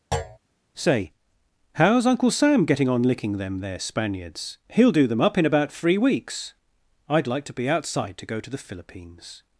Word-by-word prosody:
Say! - - 0 0.6
how's 220 +11 +4
Uncle 255 -1 +3
Sam 290 +3 +4
getting 140 -3 +2
on 125 -1 +1
licking 115 -5 -1
them 95 -1 -7
there 95 -2 -9
Spaniards? 95 -7 -6
he'll 235 +3 +5
do 145 -7 +4
them 115 0 -1
up 205 -1 +2
in 170 - +4
about 150 -1 +1
three 170 +4 +1
weeks. 270 +8 -1 0.6
I'd 150 -2 +1
like 140 +3 -4
to - - -12
be 125 0 -5
outside 140 - -3
to - - -13
go 110 -1 -7
to 130 - -15
the 135 - -8
Philippines. 85 -5 -17
135 Hz, 175 wpm, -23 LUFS, 105-170 Hz, 0.6 s, he'll